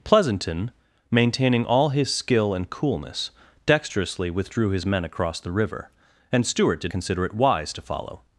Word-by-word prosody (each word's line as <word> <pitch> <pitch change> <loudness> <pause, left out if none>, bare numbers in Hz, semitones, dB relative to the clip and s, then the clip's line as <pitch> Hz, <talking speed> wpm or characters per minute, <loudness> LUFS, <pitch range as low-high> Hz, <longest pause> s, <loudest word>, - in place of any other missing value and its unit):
Pleasanton, 105 - +2 0.4
maintaining 120 +1 +4
all 130 +7 +4
his 140 -1 +1
skill 110 -5 +2
and 90 -1 -5
coolness, - - -3 0.3
dexterously 105 - +1
withdrew 100 +5 -1
his 95 -2 -2
men 100 -3 0
across 85 +1 -4
the 85 - -9
river, 105 +3 -3 0.4
and 125 -1 +3
Stuart - - +2
did - - -6
consider 90 0 -3
it 95 - -4
wise 110 - +2
to - - -10
follow. - - -8
105 Hz, 155 wpm, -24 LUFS, 90-125 Hz, 0.4 s, maintaining